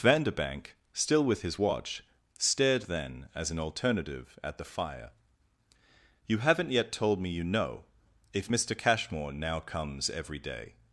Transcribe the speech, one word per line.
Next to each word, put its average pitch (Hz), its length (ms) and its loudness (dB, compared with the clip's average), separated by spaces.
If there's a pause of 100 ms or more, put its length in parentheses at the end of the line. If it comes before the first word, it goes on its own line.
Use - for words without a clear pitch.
Vanderbank, 110 720 2 (200)
still 151 300 4
with 117 200 2
his - 160 -4
watch, 98 460 0 (340)
stared 131 460 2
then 69 540 -6
as 80 160 -4
an 82 80 -2
alternative 78 840 -2
at 76 160 -8
the - 60 -8
fire. 69 440 -6 (1200)
"You 110 120 2
haven't 160 320 2
yet 117 220 2
told 104 260 2
me 92 120 -2
you 85 120 -2
know, 85 420 -2 (460)
if 101 200 -4
Mister 117 260 0
Cashmore 80 580 2
now 80 280 -2
comes 73 500 -4
EVERY 73 300 -8
day." 64 340 -10 (180)